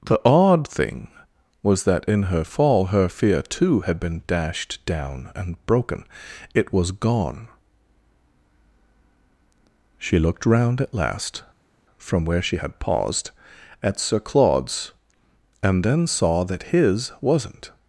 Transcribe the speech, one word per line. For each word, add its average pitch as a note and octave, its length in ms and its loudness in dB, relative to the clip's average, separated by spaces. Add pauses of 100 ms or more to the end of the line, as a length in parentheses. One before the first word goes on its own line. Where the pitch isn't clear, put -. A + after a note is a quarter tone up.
The - 220 2
odd E3 420 6
thing - 420 -4 (520)
was G2 220 2
that F2+ 220 2
in G#2 180 2
her F2+ 200 0
fall A#2 440 2
her F#2+ 200 2
fear F2+ 360 0
too E3+ 400 0
had E2+ 180 -2
been E2+ 300 -6
dashed E2 580 -4
down C#2 480 -6
and F2 320 -8
broken. A#2 380 0 (500)
It - 180 2
was F#2 200 2
gone. A2 560 -2 (2500)
She - 220 0
looked E2 260 0
round A#2+ 340 2
at - 140 -4
last, - 480 -6 (560)
from E2+ 260 -2
where E2+ 180 0
she - 140 -4
had - 240 -8
paused, - 540 -4 (500)
at G2+ 160 -2
Sir - 220 -2
Claude's, C#2+ 720 0 (720)
and F#2 200 2
then D3+ 220 0
saw F2 380 0
that F#2 300 -6
his B2 460 2
wasn't. - 520 -2 (180)